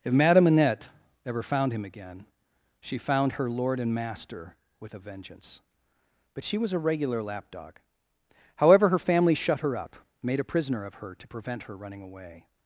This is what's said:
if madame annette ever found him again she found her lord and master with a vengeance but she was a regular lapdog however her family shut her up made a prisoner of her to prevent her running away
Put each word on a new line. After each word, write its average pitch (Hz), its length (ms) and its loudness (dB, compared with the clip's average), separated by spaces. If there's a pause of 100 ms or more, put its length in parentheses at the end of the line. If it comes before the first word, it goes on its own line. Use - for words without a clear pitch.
if 123 100 0
madame 170 340 8
annette 151 420 4 (360)
ever 117 180 -4
found 135 300 -2
him 107 120 -6
again 92 400 -16 (540)
she - 180 -8
found 135 360 0
her 127 160 -4
lord 127 300 -2
and 117 140 -2
master 113 600 -8 (240)
with 110 160 -14
a 101 40 -14
vengeance 95 640 -16 (720)
but 139 100 -10
she - 140 -2
was 214 160 -2
a 180 60 -2
regular 151 420 0
lapdog 95 560 -10 (800)
however 190 340 8
her 175 100 2
family 170 360 4
shut 147 240 -2
her 135 180 -4
up 87 180 -10 (280)
made 127 160 -2
a 139 40 -4
prisoner 131 420 -2
of 98 100 -14
her 95 200 -14
to - 120 -20
prevent 117 360 -10
her 101 140 -12
running 101 240 -12
away 92 440 -16 (200)